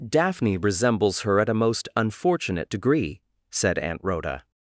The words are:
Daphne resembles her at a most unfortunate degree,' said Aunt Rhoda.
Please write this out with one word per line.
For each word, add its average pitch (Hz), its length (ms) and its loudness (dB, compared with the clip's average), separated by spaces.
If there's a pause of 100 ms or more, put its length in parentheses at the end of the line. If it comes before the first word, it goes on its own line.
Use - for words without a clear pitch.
Daphne 151 500 0
resembles 101 640 2
her 101 180 2
at 107 100 2
a 113 40 0
most 113 420 0
unfortunate 110 760 0
degree,' 113 520 -2 (300)
said - 280 0
Aunt 82 240 -6
Rhoda. 78 420 -4 (220)